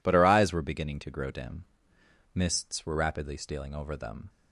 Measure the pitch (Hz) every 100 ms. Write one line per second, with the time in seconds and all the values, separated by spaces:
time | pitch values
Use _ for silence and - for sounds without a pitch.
0 | - 87 90 107 98 85 78 78 76 71
1 | 73 71 67 - - 82 - _ _ _
2 | _ _ _ 92 87 - - - - 80
3 | 80 76 73 71 - 73 69 73 73 73
4 | 58 53 92 _ _